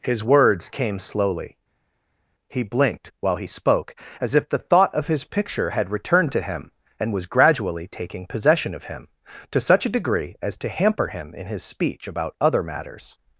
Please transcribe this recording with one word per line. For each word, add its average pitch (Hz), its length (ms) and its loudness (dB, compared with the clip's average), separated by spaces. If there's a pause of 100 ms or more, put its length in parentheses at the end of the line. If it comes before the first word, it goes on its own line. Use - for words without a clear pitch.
His 117 200 -2
words 117 440 6
came 107 300 -4
slowly; 95 600 -2 (880)
he 127 160 -4
blinked 117 480 -2 (100)
while 95 160 0
he 92 100 -8
spoke - 520 0 (220)
as 117 140 -2
if 139 160 2
the 139 80 0
thought - 360 4
of 151 120 -2
his 156 180 0
picture 104 460 -2
had 98 200 -2
returned 151 420 2
to 98 100 0
him 85 300 -8 (280)
and 110 100 -2
was 95 160 -2
gradually 120 600 2
taking 92 380 -8
possession 123 480 2
of 73 100 -12
him, 71 240 -12 (420)
to 131 120 0
such 196 240 4
a 208 80 -2
degree 104 480 -2
as 101 160 -4
to 117 100 -6
hamper 180 380 0
him 82 280 -10
in 87 120 -10
his 98 180 -8
speech - 460 -6
about 82 320 -4
other 131 240 2
matters. - 560 -10 (200)